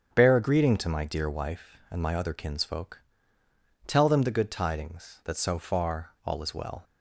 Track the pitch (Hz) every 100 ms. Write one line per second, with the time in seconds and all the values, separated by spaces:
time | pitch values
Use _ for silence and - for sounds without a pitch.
0 | _ - 123 127 113 147 147 104 85 78
1 | 76 78 78 73 73 85 - - _ 90
2 | 80 85 87 78 80 73 - 80 90 -
3 | _ _ _ _ _ _ _ _ - 143
4 | 151 147 123 113 107 - 87 78 78 85
5 | - - - 80 - 87 - 92 85 80
6 | 78 _ - 78 78 82 80 - _ _